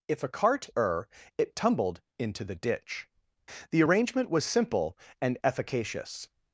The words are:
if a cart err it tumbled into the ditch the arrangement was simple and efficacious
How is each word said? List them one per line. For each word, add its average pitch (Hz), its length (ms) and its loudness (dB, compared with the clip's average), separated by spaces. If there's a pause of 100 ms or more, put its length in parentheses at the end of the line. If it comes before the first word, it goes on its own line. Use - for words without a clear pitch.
if - 160 -2
a 139 40 -4
cart 247 500 0
err 92 300 2 (300)
it - 180 0
tumbled 113 460 0 (160)
into 110 260 -4
the 98 120 -6
ditch - 520 -4 (640)
the 160 120 6
arrangement 226 480 2
was 156 160 0
simple 110 520 0 (220)
and 127 240 0
efficacious - 840 -4 (240)